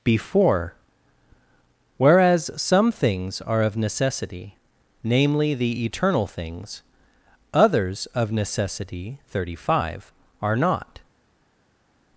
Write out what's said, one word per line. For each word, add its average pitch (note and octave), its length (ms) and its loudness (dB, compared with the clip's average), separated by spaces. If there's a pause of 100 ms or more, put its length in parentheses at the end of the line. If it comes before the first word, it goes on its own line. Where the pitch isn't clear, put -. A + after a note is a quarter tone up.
(Before A2+ 720 2 (1200)
whereas F3 580 4
some G3+ 360 2
things F#2+ 500 -2
are A2+ 200 0
of G#2+ 160 0
necessity, G#2 760 -4 (480)
namely C#3+ 500 2
the A#2+ 320 -2
eternal C3+ 400 0
things, E2+ 560 -12 (720)
others C3+ 640 2
of A2+ 160 -2
necessity G2+ 880 -6 (100)
thirty F#2 500 -4
five F2+ 320 -6 (320)
are G#2+ 140 0
not. D3 460 -4 (1160)